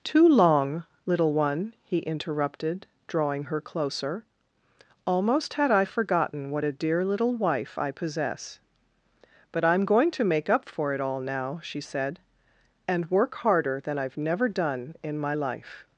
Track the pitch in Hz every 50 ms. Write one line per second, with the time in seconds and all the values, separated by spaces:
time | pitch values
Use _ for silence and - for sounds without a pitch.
0 | _ - - 311 330 339 294 233 180 165 156 143 139 139 147 170 165 _ _ _
1 | _ 185 180 165 165 156 147 151 151 143 143 156 196 226 _ _ _ _ 185 170
2 | - - 160 147 - 165 151 151 147 143 - _ 156 156 175 190 - _ _ _
3 | _ - - 165 151 143 143 143 147 - 156 151 _ - - 170 151 139 - -
4 | - 135 170 226 _ _ _ _ _ _ _ _ _ _ _ _ - _ _ _
5 | _ - 180 180 196 220 254 311 294 - - - 285 277 226 190 196 196 - 240
6 | 214 - 185 170 151 - - 147 139 139 143 147 151 147 135 131 156 160 160 175
7 | 185 196 202 202 233 240 247 226 214 175 147 104 113 - - - 147 139 - -
8 | 180 160 143 160 147 123 - - - - - _ _ _ _ _ _ _ _ _
9 | _ _ _ _ - _ _ _ _ _ - 170 165 165 170 185 196 190 208 226
10 | 294 349 - - 240 185 160 156 151 - 233 254 - - - - 151 143 139 135
11 | 135 135 135 135 131 131 135 135 131 131 147 165 - - - 147 143 - - 143
12 | 135 139 165 - _ _ _ _ _ _ _ _ _ _ _ _ _ - 180 175
13 | 170 160 185 190 226 214 - - - 233 190 165 156 139 135 135 - 151 147 147
14 | 135 131 - 151 151 156 170 190 247 240 190 202 170 151 135 127 123 143 165 -
15 | - 156 151 151 147 143 147 151 143 131 120 117 - - - - - _ _